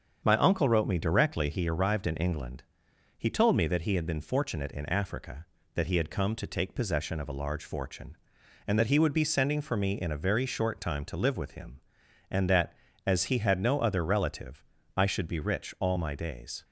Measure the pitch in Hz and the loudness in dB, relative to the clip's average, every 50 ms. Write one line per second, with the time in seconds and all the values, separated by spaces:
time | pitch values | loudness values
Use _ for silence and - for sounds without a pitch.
0 | _ _ _ _ - 110 107 120 - 165 196 - 151 123 117 110 - 110 95 85 | _ _ _ _ 4 4 4 6 6 4 4 4 4 4 4 4 4 2 0 2
1 | 78 82 85 110 147 156 - - 76 73 76 98 85 82 80 82 92 101 107 104 | 2 4 4 4 4 2 2 0 0 0 0 0 0 0 2 2 2 2 0 0
2 | - 87 80 - 92 90 85 73 65 60 65 - - _ _ _ _ _ _ _ | 0 -2 0 0 0 0 0 -2 -4 -8 -10 -12 -16 _ _ _ _ _ _ _
3 | _ _ _ _ - 117 - - 226 240 175 110 85 78 87 87 82 107 98 90 | _ _ _ _ -4 -4 2 4 4 4 4 4 2 2 0 0 0 0 0 0
4 | 82 80 80 78 - - 127 139 143 - - 76 71 71 - 73 73 - 85 101 | 0 0 -4 -4 -4 -2 -2 -2 -2 -2 -4 -6 -6 -4 -6 -6 -4 -2 -2 -2
5 | 98 - - 64 - - 62 71 80 _ _ _ _ _ _ - 82 78 92 85 | -2 -4 -8 -10 -10 -10 -12 -12 -14 _ _ _ _ _ _ -2 -2 2 2 0
6 | 78 - - - 98 101 113 - 104 - - 92 92 - - - 117 95 85 73 | 0 0 -2 -2 0 0 -2 -4 -8 -6 -4 -4 -4 -4 -2 -4 -2 0 -2 -2
7 | - - - 76 73 69 69 69 71 73 76 73 - - - 73 67 - - - | -2 -2 -4 -4 -4 -4 -4 -4 -4 -4 -4 -6 -6 -6 -6 -6 -6 -6 -8 -14
8 | - 67 80 _ _ _ _ _ _ - - - _ - 107 107 113 107 139 147 | -14 -14 -14 _ _ _ _ _ _ -20 -20 -12 _ 0 2 2 2 4 4 4
9 | 160 156 139 160 156 - - 143 135 143 151 151 143 - 120 104 101 98 98 - | 4 4 2 0 0 0 0 0 2 2 0 -2 -2 -2 -2 0 0 0 0 0
10 | - 82 76 73 85 92 104 117 131 127 - - 113 113 - - - - 76 73 | -2 -2 -2 0 0 0 0 0 0 -4 -2 0 0 -2 -2 -4 -4 -4 -2 -2
11 | 73 - - 80 104 139 127 107 73 - - - - 57 62 - _ _ _ _ | -4 -4 -4 0 0 0 0 -2 -6 -6 -8 -14 -14 -14 -16 -18 _ _ _ _
12 | _ _ _ _ _ _ - 98 95 90 95 90 82 - - _ _ _ _ _ | _ _ _ _ _ _ 0 0 4 4 4 4 4 2 -6 _ _ _ _ _
13 | _ 101 92 90 - - 135 117 98 107 95 92 95 120 139 147 - 107 95 90 | _ 0 2 2 2 -2 -2 0 2 2 2 2 2 0 0 2 0 0 0 0
14 | 82 82 101 104 90 73 - - - 64 64 - - _ _ _ _ _ _ 95 | 0 2 2 2 2 0 -2 -6 -12 -12 -14 -16 -20 _ _ _ _ _ _ 0
15 | 98 98 - - 87 82 - 78 73 104 95 71 - - - _ 95 92 92 90 | 2 2 2 -2 -4 -2 -4 -2 -2 -2 -2 -2 -4 -12 -6 _ 0 0 0 0
16 | 82 76 71 71 82 82 65 60 57 - - - - _ | -2 -4 -4 -4 -6 -6 -6 -10 -12 -12 -14 -14 -14 _